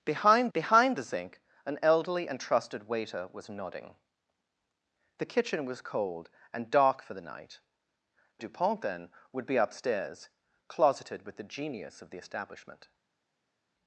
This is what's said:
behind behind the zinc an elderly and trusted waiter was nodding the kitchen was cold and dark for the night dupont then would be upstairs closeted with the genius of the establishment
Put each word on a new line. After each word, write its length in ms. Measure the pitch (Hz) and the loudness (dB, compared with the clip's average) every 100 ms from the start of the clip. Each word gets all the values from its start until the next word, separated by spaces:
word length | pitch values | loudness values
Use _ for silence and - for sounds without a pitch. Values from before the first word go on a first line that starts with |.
behind 460 | - 147 214 226 247 | -2 4 8 8 4
behind 440 | 165 151 226 262 | -2 6 6 8
the 80 | 185 | 0
zinc 400 | 120 90 90 - _ _ - | -4 -6 -6 -16 _ _ -8
an 140 | 147 | 2
elderly 460 | 156 160 165 175 170 | 4 4 2 -4 -4
and 120 | 131 | -8
trusted 460 | - 123 - 120 104 | 0 0 0 -12 -4
waiter 420 | 113 107 98 90 | -4 -4 -8 -8
was 180 | 104 - | -12 -12
nodding 460 | 101 92 - 73 - _ _ _ _ _ _ _ _ _ _ _ - | -10 -10 -10 -14 -20 _ _ _ _ _ _ _ _ _ _ _ -10
the 80 | 156 | -2
kitchen 400 | 247 226 165 131 | -2 -2 -4 -6
was 160 | 123 | -8
cold 480 | - 120 98 85 82 _ - | -6 -4 -2 -6 -14 _ -12
and 160 | 120 110 | -10 2
dark 320 | 143 135 131 | 6 6 4
for 120 | - | -10
the 140 | 95 82 | -14 -12
night 320 | 58 - - _ _ _ _ _ _ _ _ | -14 -16 -20 _ _ _ _ _ _ _ _
dupont 460 | 110 - 180 220 | -14 -4 -2 -2
then 280 | 107 87 85 - _ | -6 -6 -12 -20 _
would 140 | 131 120 | -10 -2
be 100 | 127 | 0
upstairs 760 | 104 - 131 104 78 90 - _ _ _ _ | 0 -2 -2 -2 -4 -10 -20 _ _ _ _
closeted 580 | - 151 131 - 95 101 | 2 2 2 -8 -12 -12
with 100 | - | -14
the 140 | 107 | -12
genius 520 | - 151 113 73 - | -8 -8 -8 -12 -14
of 80 | 87 | -16
the 80 | 90 | -16
establishment 720 | - 107 98 90 - 73 - _ _ _ _ _ _ _ _ _ | -10 -10 -10 -14 -18 -20 -20 _ _ _ _ _ _ _ _ _